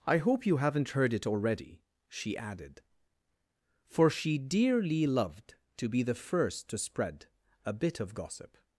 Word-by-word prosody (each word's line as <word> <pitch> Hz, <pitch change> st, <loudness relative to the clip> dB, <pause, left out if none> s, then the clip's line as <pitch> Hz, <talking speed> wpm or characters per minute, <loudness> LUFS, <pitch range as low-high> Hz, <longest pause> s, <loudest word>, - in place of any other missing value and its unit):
I 165 Hz, -, +5 dB
hope 245 Hz, +7 st, +2 dB
you 175 Hz, -6 st, +4 dB
haven't 145 Hz, -1 st, +1 dB
heard 130 Hz, -2 st, +2 dB
it 110 Hz, -, -2 dB
already," 105 Hz, +1 st, -2 dB, 0.3 s
she 105 Hz, -2 st, -5 dB
added, 95 Hz, -11 st, -11 dB, 1.0 s
for 165 Hz, -1 st, +6 dB
she 155 Hz, 0 st, 0 dB
dearly 180 Hz, -, +2 dB
loved 120 Hz, -, -1 dB, 0.2 s
to 120 Hz, -, -3 dB
be 125 Hz, +3 st, +1 dB
the 120 Hz, 0 st, 0 dB
first -, -, -2 dB
to -, -, -5 dB
spread -, -, -4 dB, 0.4 s
a 105 Hz, -, -3 dB
bit 160 Hz, +8 st, -2 dB
of 105 Hz, -1 st, -6 dB
gossip. -, -, -11 dB
135 Hz, 155 wpm, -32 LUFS, 110-160 Hz, 1.0 s, for